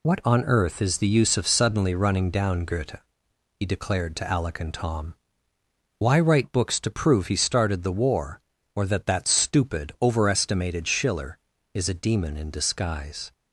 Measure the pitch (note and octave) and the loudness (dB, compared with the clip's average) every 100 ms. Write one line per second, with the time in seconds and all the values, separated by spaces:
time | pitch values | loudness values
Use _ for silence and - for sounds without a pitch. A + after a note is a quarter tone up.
0 | D#3 F#3+ A#2 A#2+ - A#2+ F2 - G2 - | 0 0 2 2 4 2 2 0 -2 0
1 | G2+ A2 A2 - - - A#2+ G#2 F#2+ F2+ | 2 4 4 2 0 2 2 2 0 2
2 | G2+ F#2+ F#2 F#2 G2 F2+ E2+ E2+ D2+ - | 2 2 0 0 0 -2 -2 -6 -6 -14
3 | _ _ _ _ _ _ G2 G2 - F#2+ | _ _ _ _ _ _ -4 -4 -2 -2
4 | E2+ D#2 - F2+ E2+ - E2 - E2 D#2+ | -2 -6 -4 -2 -4 -6 -8 -6 -6 -6
5 | D#2 - _ _ _ _ _ _ _ _ | -10 -14 _ _ _ _ _ _ _ _
6 | A2 D3+ E3 D3+ - B2+ A2 - - - | 2 4 4 4 2 0 0 -2 -4 0
7 | D#3+ A#2 F2 F#2+ - B2+ G#2+ F#2+ F2+ F#2+ | 4 4 2 -2 0 2 2 0 -2 0
8 | C3 G2+ C#2+ - _ _ _ - G2 G2 | 0 0 -4 -12 _ _ _ -4 0 0
9 | - F#2 - - - D3+ C3 D#2 D2 - | 0 -2 0 0 2 2 2 -4 -8 0
10 | B2 A2+ G2+ G2 - F#2+ F2+ F2 D#2 - | 0 4 2 2 0 -2 -2 -4 -4 -2
11 | C3 E2+ C#2+ - _ _ _ G#2 F2+ F2 | -2 -2 -8 -14 _ _ _ -6 -4 -2
12 | A2 A2+ E2 D2+ D#2 D2+ - - F2+ D#2 | 0 0 -2 -6 -8 -4 -6 -4 -4 -4
13 | D2 - - _ _ | -8 -12 -16 _ _